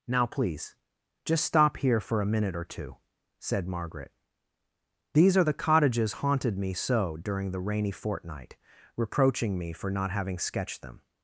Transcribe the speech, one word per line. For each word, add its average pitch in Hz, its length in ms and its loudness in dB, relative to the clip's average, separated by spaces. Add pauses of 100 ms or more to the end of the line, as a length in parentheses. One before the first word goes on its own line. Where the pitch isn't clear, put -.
"Now, 123 180 2
please, 98 500 -4 (500)
just 160 200 0
stop 151 320 2
here 123 220 2
for 107 220 -2
a 101 40 0
minute 104 300 0
or 87 100 -4
two," 69 320 -10 (420)
said 98 280 -2
Margaret. 85 440 -6 (1000)
"These 180 240 6
are 185 60 6
the 151 100 2
cottages 135 600 2
haunted 135 460 0
me 95 160 -2
so 98 420 0
during 98 360 -4
the 92 80 -4
rainy 104 320 -2
fortnight, 82 640 -8 (400)
reproaching 117 640 0
me 85 140 -4
for 95 180 -6
not 95 220 -2
having 95 260 -2
sketched - 440 -6
them." 58 200 -16 (220)